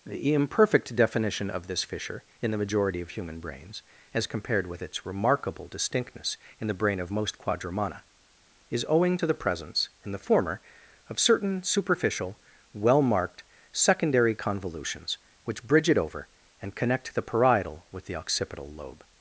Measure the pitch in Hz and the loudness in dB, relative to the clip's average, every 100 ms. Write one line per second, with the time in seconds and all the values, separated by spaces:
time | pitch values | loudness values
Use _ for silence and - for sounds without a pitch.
0 | - 107 139 151 143 - 214 - - 117 | -8 -4 0 2 2 4 4 4 0 2
1 | 113 117 107 - 101 90 90 90 - 85 | 2 2 -2 -2 -4 -4 -4 -6 -4 -6
2 | - - _ _ 113 107 104 107 98 87 | -8 -10 _ _ -4 -2 0 2 2 -2
3 | 87 - 85 82 82 67 78 - _ - | -6 -8 -8 -8 -10 -12 -14 -16 _ -20
4 | - 117 110 113 - 107 90 87 87 - | -6 -4 -2 -6 0 0 0 -8 -8 -8
5 | 92 98 113 139 - 90 87 - - 127 | -6 0 2 2 0 -8 -12 -6 -4 -4
6 | 123 - - - - - 107 92 107 95 | -6 -10 -10 -10 -16 -6 -4 0 0 0
7 | 87 104 107 - - 87 90 95 98 76 | -2 -2 -2 -4 -4 -4 -4 -2 -4 -4
8 | _ _ _ _ _ _ _ 120 143 160 | _ _ _ _ _ _ _ -4 2 2
9 | 180 180 160 - - 85 78 - - _ | 4 2 0 0 0 -2 -4 -6 -6 _
10 | 104 98 - 208 87 92 - - - _ | -8 -8 4 4 4 -4 -10 -20 -20 _
11 | - - - 226 202 190 180 - 185 175 | -10 -2 2 4 2 -4 -2 -2 0 0
12 | 110 - 92 - _ - _ 104 110 143 | 0 0 -6 -8 _ -20 _ 2 6 6
13 | 131 101 90 - - - _ - - 185 | 6 2 0 -6 -20 -20 _ 0 2 4
14 | 160 127 117 107 - 98 92 80 69 76 | 4 4 4 2 -2 -2 -4 -6 -8 -10
15 | 80 - _ _ - 113 110 151 160 135 | -10 -12 _ _ -8 -8 4 4 6 4
16 | 78 76 - _ _ _ 98 - 120 127 | 2 -6 -14 _ _ _ -12 -2 0 0
17 | - - - 113 127 113 82 78 _ 90 | -2 -6 -2 4 6 4 2 -10 _ -12
18 | - 85 - - - - 71 76 69 - | -8 -8 -4 -4 -4 -6 -12 -10 -12 -14
19 | - _ | -20 _